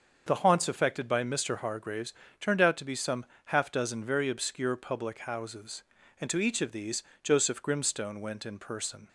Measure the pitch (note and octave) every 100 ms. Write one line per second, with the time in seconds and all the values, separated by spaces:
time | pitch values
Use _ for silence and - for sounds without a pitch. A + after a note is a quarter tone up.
0 | _ _ - C#3 F#3+ F3 - - C#3 -
1 | A#2+ A#2+ B2 C#3 - A#2 A#2 A2 A2 G#2+
2 | A#2+ - - _ - G3 F3 E3 C#3 B2+
3 | - B2 A#2 - - D3+ C#3 C3 A#2+ A2+
4 | A2 C#3 C#3 A#2+ - - B2+ B2 - A#2+
5 | A2+ A2 - A#2 A2+ A2 G#2+ - _ _
6 | - _ C#3 E3+ A3 A3+ C3 G#2+ G#2 A#2+
7 | - - - D3 - B2 - D3 C#3 -
8 | G#2 G#2 G#2+ G#2+ A#2 G#2 - A2 - G#2
9 | G#2